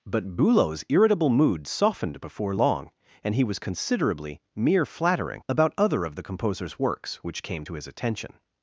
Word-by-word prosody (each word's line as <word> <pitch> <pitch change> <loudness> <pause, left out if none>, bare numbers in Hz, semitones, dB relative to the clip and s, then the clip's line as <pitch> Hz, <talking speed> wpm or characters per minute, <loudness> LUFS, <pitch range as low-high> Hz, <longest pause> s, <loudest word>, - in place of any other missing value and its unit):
But 90 -2 -4
Bülow's 80 - +3
irritable 205 -8 +5
mood 115 - +3
softened - - 0
before 100 -2 -5
long 95 - +1 0.3
and 105 0 -1
he 135 - +3
was 105 -5 -1
considerably 75 -4 -2
mere 155 - +3
flattering 175 +4 -1
about 155 +4 +3
other 205 - +2
of 80 -3 -7
the - - -9
composer's 95 +1 -5
works - - -2
which - - -8
came 75 -2 -6
to 80 +3 -10
his 75 - -8
attention. 110 - -5
105 Hz, 165 wpm, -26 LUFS, -, 0.3 s, irritable